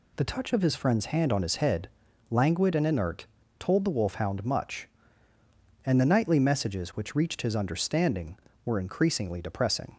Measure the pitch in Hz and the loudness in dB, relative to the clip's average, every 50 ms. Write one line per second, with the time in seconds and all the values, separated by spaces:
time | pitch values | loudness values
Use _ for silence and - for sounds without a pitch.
0 | _ _ _ - 139 - - 262 254 - - 214 180 160 - - - 135 117 110 | _ _ _ -4 -4 -2 -2 -6 -4 -2 0 2 2 0 0 2 2 2 2 2
1 | - - - 160 165 139 113 98 90 82 - - 151 139 98 85 90 - _ _ | 0 0 -2 0 2 2 2 0 0 -2 -2 0 0 0 0 0 -4 -8 _ _
2 | _ _ _ _ _ _ 117 117 135 156 170 170 190 190 175 156 151 156 160 120 | _ _ _ _ _ _ 2 2 4 4 4 2 2 2 2 2 0 2 0 0
3 | 95 85 85 - - _ _ _ _ _ _ _ - - 185 202 196 196 156 120 | 0 -2 -4 -6 -14 _ _ _ _ _ _ _ 0 2 2 2 2 0 0 0
4 | 107 98 - - 110 98 98 95 95 123 139 104 - - - - - _ _ _ | 0 0 0 -2 -2 -2 -2 -4 -2 -2 -2 -2 -2 -4 -12 -14 -14 _ _ _
5 | _ _ _ _ _ _ _ _ _ _ _ _ _ _ _ _ _ 135 131 127 | _ _ _ _ _ _ _ _ _ _ _ _ _ _ _ _ _ 2 4 4
6 | 131 139 185 226 - - 165 143 131 139 143 139 - 107 95 95 87 - - - | 6 6 4 4 4 4 2 4 4 4 2 0 -2 -4 -4 -4 -6 -6 -6 -8
7 | 104 - - 143 165 165 - - - 120 107 110 101 90 82 - - - - 160 | -8 -4 -2 -2 -2 -2 -4 -4 -2 -2 0 0 -2 -2 -4 -6 -4 -2 0 2
8 | 180 165 107 90 85 78 92 - _ - _ _ _ 123 117 98 92 92 - - | 2 2 0 -2 -6 -8 -12 -16 _ -20 _ _ _ -2 -2 -2 -2 -4 0 0
9 | 160 165 - - 107 87 85 87 82 82 - - 127 110 - - - - - | 2 2 2 -2 -4 -4 -6 -6 -8 -10 -2 -2 0 0 0 -4 -6 -12 -16